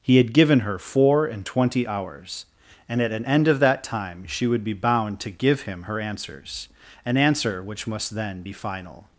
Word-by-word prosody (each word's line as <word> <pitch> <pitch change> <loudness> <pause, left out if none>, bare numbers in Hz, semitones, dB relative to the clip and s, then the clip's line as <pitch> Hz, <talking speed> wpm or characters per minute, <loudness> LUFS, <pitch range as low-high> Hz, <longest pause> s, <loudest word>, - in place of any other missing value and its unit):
He 130 0 +6
had 120 -3 +4
given 150 -3 +7
her 105 -3 -4
four 140 +9 +3
and 105 -9 -8
twenty 125 +1 0
hours, 100 -4 -8 0.4
and 120 +1 -1
at 115 -1 0
an 110 +2 -5
end 145 +5 +3
of 155 -3 +4
that 135 -1 +4
time 95 -5 -7
she 80 +11 -2
would 120 -2 0
be 110 +1 -4
bound 110 -1 0
to 110 - -7
give 135 +9 +1
him 95 -6 -10
her 105 +3 -5
answers, 105 -2 -8 0.4
an 120 +2 0
answer 140 -10 +2
which 105 +2 -9
must 110 -1 -5
then 100 -4 -6
be 100 +2 -11
final. 95 -4 -10
110 Hz, 205 wpm, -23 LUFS, 100-130 Hz, 0.4 s, given